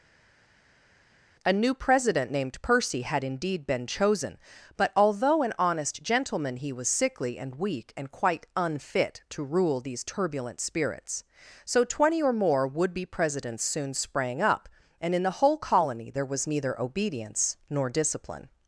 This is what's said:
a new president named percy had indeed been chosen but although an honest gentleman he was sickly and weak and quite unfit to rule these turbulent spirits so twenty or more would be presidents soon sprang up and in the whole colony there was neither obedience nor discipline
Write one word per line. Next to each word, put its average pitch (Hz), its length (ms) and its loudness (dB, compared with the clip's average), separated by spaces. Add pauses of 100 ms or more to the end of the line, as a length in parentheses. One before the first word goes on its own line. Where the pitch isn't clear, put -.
(1400)
a 185 80 4
new 220 200 4
president 226 600 2
named 135 320 -2
percy 143 400 0
had 131 200 -2
indeed 139 440 -4
been 123 200 -2
chosen 196 520 0 (380)
but - 200 0
although 214 460 4
an 233 160 0
honest 170 440 0
gentleman 170 540 -2
he 135 180 -6
was 123 160 -6
sickly 139 500 0
and 127 180 -8
weak 156 400 -6
and 135 160 -10
quite - 340 0 (100)
unfit 160 760 -2
to - 120 -8
rule 147 380 2
these 123 240 -8
turbulent 139 560 -4
spirits - 640 -4 (400)
so 247 200 2
twenty 311 380 2
or 269 100 4
more 151 360 4
would 175 260 0
be 180 120 -4
presidents 139 580 -2
soon 139 300 -4
sprang 127 460 -4
up 202 280 0 (320)
and 170 140 0
in 180 100 2
the 185 160 0
whole 294 180 4
colony 131 520 0
there 139 160 -2
was 135 200 -4
neither 143 340 -2
obedience 127 760 -4 (120)
nor 139 220 0
discipline - 580 -4 (200)